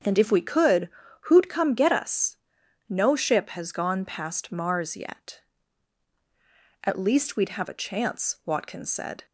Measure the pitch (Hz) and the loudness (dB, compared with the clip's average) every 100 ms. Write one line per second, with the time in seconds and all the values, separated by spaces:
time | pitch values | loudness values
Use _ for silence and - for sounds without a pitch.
0 | 208 196 214 190 170 311 320 175 175 - | 2 2 4 2 2 2 4 4 0 -14
1 | - - - 349 359 320 320 233 302 247 | -20 -20 6 6 6 0 0 4 2 2
2 | - - - _ _ _ _ _ _ 185 | -2 -4 -4 _ _ _ _ _ _ 2
3 | 220 294 - 208 - 180 170 - 180 190 | 2 2 2 2 2 -10 -8 -4 -2 -2
4 | 190 - 156 - - 175 170 180 160 - | -6 -8 -8 -8 -8 -6 -2 -2 -2 -8
5 | - - - - _ _ _ _ _ _ | -12 -12 -18 -20 _ _ _ _ _ _
6 | _ _ _ _ _ _ _ _ - - | _ _ _ _ _ _ _ _ -4 0
7 | 190 277 - - 196 - 180 - - 196 | 2 2 0 -2 -2 -2 -8 -8 -8 -4
8 | 240 - - - - 151 - 165 156 - | -4 -4 -8 -8 -4 -4 -4 -12 -10 -8
9 | - - - | -8 -12 -14